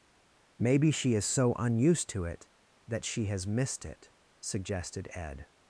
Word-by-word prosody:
"Maybe 140 +6 +6
she 130 -4 +2
is 105 -3 +1
so 120 +3 +4
unused 120 +8 +3
to 95 -6 -4
it 85 - -10 0.4
that - - -5
she 115 - -2
has 100 -2 -3
missed 125 +6 -1
it," - - -15 0.3
suggested 95 -1 -5
Ed. 75 -7 -11
110 Hz, 150 wpm, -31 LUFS, 95-130 Hz, 0.4 s, Maybe